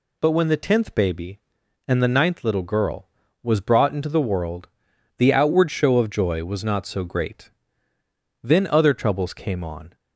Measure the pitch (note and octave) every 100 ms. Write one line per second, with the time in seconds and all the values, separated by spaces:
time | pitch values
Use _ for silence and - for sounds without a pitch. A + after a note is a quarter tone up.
0 | _ _ D#3+ D#3+ E3 D3+ - A3 A3 -
1 | F#2+ F2 F2 G2+ _ _ _ _ - B2+
2 | B2 C3 E3+ E3+ A#2 G2 F2+ G#2+ G2 B1+
3 | _ _ _ _ A#2 A2 - A#2 C#3 D3
4 | C#3+ D#3 B2 F#2+ E2+ F2 - _ _ _
5 | _ _ B2+ C3 D3+ F3+ F3 - C#3 B2
6 | A2+ A2 F2+ E2 E2+ G2 G#2+ G#2 - G2
7 | F2+ F2 D#2+ - - _ _ _ _ _
8 | _ _ _ _ A#2 E3+ G3 D#3 D3+ C3
9 | A2+ G2 F2+ - - F2+ E2 D2+ D#2 _
10 | _